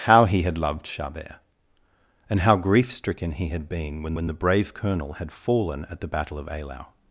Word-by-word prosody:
How 115 +1 +10
he 95 -3 +2
had 85 -1 -1
loved 75 -1 -2
Chabert; - - -8 0.9
and 100 -3 +1
how 110 +3 +8
grief 105 +7 +4
stricken 90 -9 -4
he 85 +3 -4
had 80 -2 -6
been 80 -3 -6
when 80 +1 -5
when 80 +1 -3
the 80 - -3
brave 95 +5 +2
Colonel 90 -9 -3
had 75 - -9
fallen 115 +6 -1
at - - -13
the - - -6
battle 75 - -4
of 75 - -10
Eylau! 70 -4 -10
85 Hz, 205 wpm, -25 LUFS, 75-100 Hz, 0.9 s, How